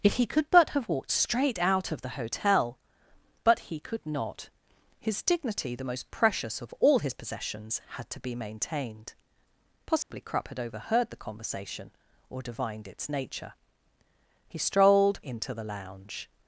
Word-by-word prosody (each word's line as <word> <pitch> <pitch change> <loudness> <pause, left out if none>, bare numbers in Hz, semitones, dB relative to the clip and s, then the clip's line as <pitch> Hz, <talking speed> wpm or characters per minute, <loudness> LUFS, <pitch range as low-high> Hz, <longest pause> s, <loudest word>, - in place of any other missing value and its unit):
If 205 - +6
he 245 - +4
could 300 +7 +1
but 350 -3 +9
have 280 -6 -2
walked 135 - -1
straight 250 -3 +3
out 190 +1 +2
of 155 - -4
the 130 +1 -7
hotel! 125 - +2 0.6
But 230 0 +7
he 160 - -8
could 225 +8 -7
not. 150 -2 -5 0.5
His 220 -2 -2
dignity, 235 - 0
the 130 - -8
most 125 0 -5
precious 205 - +1
of - - -10
all - - +7
his - - -2
possessions, 110 +1 -5
had - - -9
to - - -6
be 125 -2 -6
maintained. 110 +1 -5 0.7
Possibly - - -1
Krupp - - -3
had - - -9
overheard 120 - 0
the - - -11
conversation, 110 -3 -7 0.4
or 130 - -7
divined 115 -4 -6
its 95 - -7
nature. 140 -3 -5 0.9
He - - -10
strolled 200 0 +6
into 125 -1 -5
the 110 -1 -7
lounge. 95 -1 -9
130 Hz, 155 wpm, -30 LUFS, -, 0.9 s, but